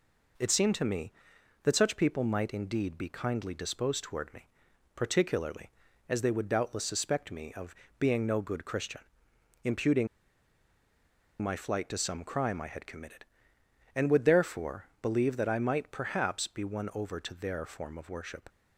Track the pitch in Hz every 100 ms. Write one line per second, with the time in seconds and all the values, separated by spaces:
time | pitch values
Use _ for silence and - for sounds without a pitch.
0 | _ _ _ _ 123 - 208 202 123 95
1 | 80 _ - - _ _ - - 214 -
2 | 151 - 120 104 107 104 98 113 98 82
3 | 90 - 123 120 95 78 87 - 131 139
4 | - 76 73 - - _ _ _ _ -
5 | 123 - 180 101 78 71 - _ _ _
6 | - 123 120 113 101 110 120 107 - 107
7 | - 143 - 80 78 - 90 - - _
8 | 139 117 113 107 95 90 - 104 - -
9 | _ _ _ _ _ _ 127 117 147 139
10 | 113 _ _ _ _ _ _ _ _ _
11 | _ _ _ - 101 92 - 101 90 98
12 | - 85 85 139 127 92 78 - - 80
13 | 78 - - _ _ _ _ _ _ 135
14 | 143 147 123 175 170 - 80 71 - _
15 | 113 113 127 123 110 117 120 147 - -
16 | 131 190 107 95 - - 101 104 104 107
17 | 104 87 - 87 98 90 80 - 78 80
18 | 82 87 - - - _ _